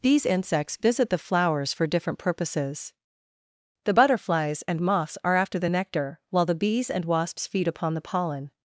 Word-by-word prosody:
These 280 +3 +4
insects 180 -5 0
visit 230 +1 +2
the 180 - +1
flowers 160 -6 +1
for 165 - 0
different 165 +2 -2
purposes. 155 -5 -3 0.9
The 205 - +2
butterflies 180 - +3
and 170 -2 -1
moths 175 -3 0
are 180 +1 +4
after 185 0 +1
the 175 -1 0
nectar, 170 -5 -2
while 180 -2 +3
the 175 0 +1
bees 215 +8 0
and 180 - -2
wasps 165 0 -1
feed 185 -3 -2
upon 165 -1 -2
the 160 - -4
pollen. 150 -6 -4
175 Hz, 170 wpm, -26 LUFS, 160-190 Hz, 0.9 s, These